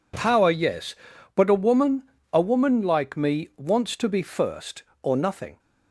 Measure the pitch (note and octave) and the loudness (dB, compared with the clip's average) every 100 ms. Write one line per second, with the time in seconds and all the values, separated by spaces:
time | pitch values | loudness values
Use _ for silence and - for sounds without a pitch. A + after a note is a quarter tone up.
0 | _ - A3 A#3 F3+ E3 D#3 E2+ - - | _ -4 0 4 4 2 -2 -4 -12 -16
1 | - - - - G3 G3+ G#3 B3 C#4+ C4+ | -20 -20 -4 2 4 4 4 2 2 0
2 | - _ _ E3 F3+ B3+ C#4 A#3+ F#3+ D#3 | -6 _ _ 0 2 2 2 2 2 0
3 | C#3 D#3 D3 D3+ E3+ - C#3 A3+ A3 - | -2 -2 -2 -2 -6 -12 -2 -2 -2 -4
4 | A3+ G3 - - A#2+ D2+ - - _ _ | -2 -2 -4 -4 -4 -4 -16 -18 _ _
5 | C#3+ C3 F#3 - D2+ - _ _ _ | -4 -2 -2 -6 -16 -16 _ _ _